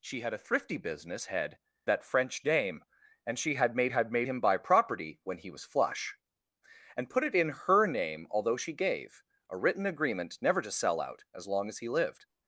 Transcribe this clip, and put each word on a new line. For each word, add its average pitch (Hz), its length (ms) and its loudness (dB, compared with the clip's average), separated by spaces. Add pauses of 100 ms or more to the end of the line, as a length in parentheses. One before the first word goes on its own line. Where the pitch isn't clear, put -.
She 127 200 -8
had 113 120 -2
a 107 40 -6
thrifty 233 400 -4
business 85 500 -6
head, 80 320 -4 (280)
that 104 180 2
French - 380 0
dame, 127 400 0 (440)
and 117 120 -4
she 147 160 -2
had 123 200 2
made 123 160 2
had 117 200 0
made 120 160 0
him 127 160 -4
buy 98 180 4
property 101 680 2
when 92 140 -4
he 92 120 -12
was 73 160 -12
flush, - 500 0 (800)
and 123 140 -4
put 247 140 2
it 214 120 -2
in 165 140 4
her 196 380 4
name, 82 420 -2
although 107 260 2
she 151 180 -8
gave 120 500 -2 (260)
a 92 80 -8
written 185 280 0
agreement 135 560 -2
never 170 200 2
to 107 100 -8
sell 85 300 0
out 65 220 -8 (100)
as 90 140 -12
long 98 200 0
as 107 120 -10
he 117 100 -6
lived. 143 360 -4 (220)